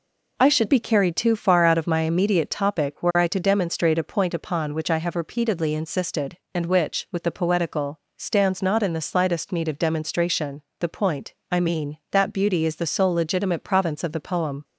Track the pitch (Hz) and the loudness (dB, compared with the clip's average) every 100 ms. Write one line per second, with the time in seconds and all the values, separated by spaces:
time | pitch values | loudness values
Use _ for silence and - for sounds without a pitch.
0 | _ _ _ _ 277 - 214 247 - 214 | _ _ _ _ 2 4 2 2 4 2
1 | 185 170 226 220 - 175 170 165 160 160 | 2 0 0 2 4 4 6 4 2 0
2 | 160 170 202 185 147 - 202 185 143 _ | 2 2 2 2 0 -2 -2 0 -4 _
3 | 175 175 175 190 190 202 170 - 170 160 | 0 2 0 0 2 2 0 0 0 0
4 | 160 - 180 165 - 170 151 151 - 160 | -2 -2 -2 -4 -4 -4 -2 -4 -2 -2
5 | 170 170 160 233 226 165 156 156 160 - | -2 -4 -4 -2 -2 0 -2 -2 -2 -4
6 | 175 - 139 - _ 175 170 180 156 - | -4 -4 -6 -8 _ -4 0 0 0 -6
7 | - 175 170 - 175 175 165 160 143 147 | -6 -4 -4 -2 0 0 0 -2 -4 -6
8 | _ _ - 202 196 190 185 220 202 165 | _ _ -2 2 2 0 0 0 0 -2
9 | - 185 185 170 - 175 156 147 160 160 | -2 0 0 -2 -2 -2 -2 0 0 0
10 | 156 - 175 - 147 143 _ _ 165 - | -2 -2 -2 -2 -4 -8 _ _ -6 -2
11 | 196 143 - _ _ 180 175 165 147 151 | -2 -2 -8 _ _ 0 0 0 -4 -8
12 | _ 196 185 190 202 175 160 - 165 - | _ 0 0 0 0 2 0 -2 -4 0
13 | 190 170 160 185 202 170 - 190 180 151 | 0 0 0 -2 -2 -4 0 0 0 -4
14 | 165 156 - 175 156 139 - | -4 -6 -4 -2 -2 -6 -10